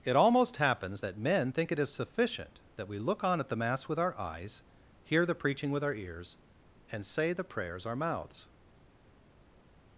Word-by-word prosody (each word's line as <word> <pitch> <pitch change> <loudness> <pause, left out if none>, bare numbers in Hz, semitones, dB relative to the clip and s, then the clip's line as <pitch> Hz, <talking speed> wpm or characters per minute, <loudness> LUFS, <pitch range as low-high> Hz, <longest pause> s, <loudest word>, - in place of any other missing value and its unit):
It 125 - +1
almost 240 - +7
happens 105 -9 +1
that 105 - -6
men 145 - +2
think 165 +5 0
it 160 - 0
is 145 0 +1
sufficient 240 0 -2
that - - -8
we 100 -1 -7
look 200 - -1
on 180 -2 +3
at - - -3
the 120 - -3
mass 120 +4 -1
with 155 0 -2
our 175 +1 +1
eyes, 85 +3 -7 0.4
hear 165 +3 +4
the 170 -2 0
preaching 140 0 -1
with 145 0 -1
our 145 0 +1
ears, 90 -5 -11 0.5
and 105 -3 -6
say 155 +11 +1
the 185 +1 -3
prayers 90 - -7
our 115 +1 -4
mouths. 160 +3 -4
145 Hz, 185 wpm, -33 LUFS, 105-170 Hz, 0.5 s, almost